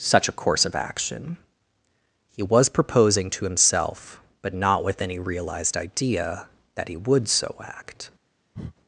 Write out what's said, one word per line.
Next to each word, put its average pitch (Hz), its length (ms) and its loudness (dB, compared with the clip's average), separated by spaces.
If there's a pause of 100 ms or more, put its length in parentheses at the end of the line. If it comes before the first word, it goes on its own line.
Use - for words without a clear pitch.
Such - 240 4
a - 40 -4
course - 340 0
of - 80 -6
action - 640 -6 (920)
he - 100 -10
was 110 280 6
proposing 104 600 4
to - 160 -6
himself, - 760 0 (220)
but 98 100 -4
not 95 320 2
with 95 200 -2
any 92 180 -4
realized 87 560 -4
idea 87 720 -2 (280)
that - 120 -6
he 82 80 -10
would 120 320 2
so - 320 -2
act. - 500 -16 (760)